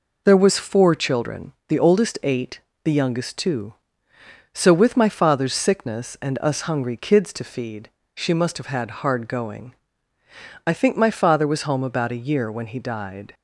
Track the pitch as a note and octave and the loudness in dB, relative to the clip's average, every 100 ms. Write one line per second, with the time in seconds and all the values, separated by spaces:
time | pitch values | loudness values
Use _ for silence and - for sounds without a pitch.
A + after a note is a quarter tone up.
0 | _ _ - G3 G3 - - G3 F#3 D#3+ | _ _ 4 6 6 2 0 4 4 4
1 | - B2+ A2+ G#2 F#2 _ _ D#3 D#3+ F#3 | -2 -2 -4 -10 -14 _ _ 2 4 4
2 | A#3 - C#3+ B2+ B2+ - _ _ D#3+ D3 | 0 -2 -4 -4 -6 -14 _ _ -2 0
3 | C3 A#2+ - - G3 C3+ G2 _ _ _ | 0 -4 -8 -6 -4 -4 -8 _ _ _
4 | _ _ - - _ - F#3+ E3+ A#3+ - | _ _ -20 -20 _ 2 4 6 6 6
5 | G#3+ - E3 C#3 C3 - - G3 - A2 | 2 4 2 2 0 0 0 -2 -4 -8
6 | A#2+ - C3+ C3+ D3+ C#3+ - D#3 B2 A#2 | -10 -8 -6 -2 -2 -2 -4 -4 -4 -8
7 | - G#3 F3+ - A#2+ - A#2 G#2+ A2+ _ | 4 4 4 -12 -10 -10 -10 -12 -18 _
8 | _ - - E3 E3+ - - C3+ A2 - | _ -8 -2 0 0 -4 -6 -6 -6 -4
9 | C#3+ B2+ A2+ B2 A2+ G#2+ A#2 _ _ _ | -2 -2 -4 -8 -8 -10 -16 _ _ _
10 | _ _ _ - - - - E3 C4 G3+ | _ _ _ -20 -20 -8 -4 0 0 2
11 | A3 - F3+ D3+ D3+ D3+ D3+ C3+ C3 B2 | 0 2 2 2 0 -2 -2 -4 -2 -4
12 | A#2 A#2+ B2 D3 A2 A2 A2+ A#2+ B2+ A2 | -4 -6 -4 -4 -4 -6 -8 -8 -8 -8
13 | G2 G2 G2+ - | -8 -12 -16 -20